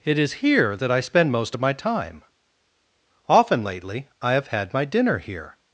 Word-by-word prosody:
"It 150 0 0
is 150 - -1
here 280 - +3
that 130 +2 -3
I 125 +1 +2
spend 150 +5 +3
most 115 0 -3
of 130 - -6
my 135 +2 +1
time. 220 +11 -5 1.1
Often 230 - +5
lately 100 +8 -9
I 125 -1 0
have 140 +1 0
had 100 -4 -4
my 135 +2 0
dinner 235 - +1
here. - - -13
135 Hz, 190 wpm, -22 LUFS, 120-150 Hz, 1.1 s, Often